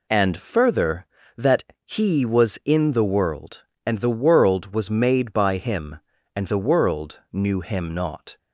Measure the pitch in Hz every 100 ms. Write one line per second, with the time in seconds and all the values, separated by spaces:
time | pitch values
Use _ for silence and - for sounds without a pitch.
0 | _ 110 95 85 - 226 254 131 82 82
1 | - _ _ - 131 131 - _ _ -
2 | 214 156 120 117 113 - - 156 151 117
3 | 104 101 87 71 - - _ _ - 113
4 | 120 113 143 165 104 95 95 107 101 110
5 | 123 131 123 107 98 95 123 95 76 78
6 | _ _ _ - 98 101 107 170 110 76
7 | 78 - _ 95 101 98 87 98 85 85
8 | 87 73 - - _